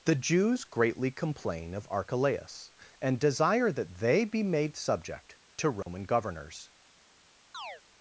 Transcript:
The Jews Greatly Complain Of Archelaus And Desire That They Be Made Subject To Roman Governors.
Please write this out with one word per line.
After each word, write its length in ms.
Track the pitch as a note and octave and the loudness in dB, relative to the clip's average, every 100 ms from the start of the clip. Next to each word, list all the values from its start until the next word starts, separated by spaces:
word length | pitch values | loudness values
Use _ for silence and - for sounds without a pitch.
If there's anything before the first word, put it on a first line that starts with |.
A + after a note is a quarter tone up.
The 100 | - | 4
Jews 480 | D3+ B2 F3 G#3+ B3 | 2 4 4 4 2
Greatly 480 | - A#2 A#2 - C3 | -2 2 2 4 -2
Complain 640 | - D#3+ C#3+ G#2+ E2 E2 | 0 -4 -2 -4 -4 -6
Of 120 | F#2+ - | -8 -4
Archelaus 800 | G2 - B2+ C#3 A2+ - - - - - - | -4 -2 0 2 0 -6 -16 -18 -20 -20 -4
And 200 | C3+ B2+ | -2 2
Desire 520 | D3 C3+ D#3+ A3+ A#3+ | 2 4 4 4 2
That 260 | C3+ F2+ F2+ | 0 -6 -2
They 280 | A2+ D#3+ | 2 4
Be 160 | A3+ A3 | 2 0
Made 340 | G3+ D#3 D3+ | 0 0 0
Subject 640 | - - G2+ E2 C#2+ - - _ - | -2 -2 -2 -2 -12 -14 -20 _ -4
To 120 | D#3 | -2
Roman 360 | G#2+ F2+ F2+ | -2 -6 -8
Governors. 680 | F#2+ A#2 A2 E2 D2 - - _ _ _ _ _ - _ _ - B3 E3 _ _ | 0 0 0 -8 -12 -16 -20 _ _ _ _ _ -20 _ _ -16 -14 -14 _ _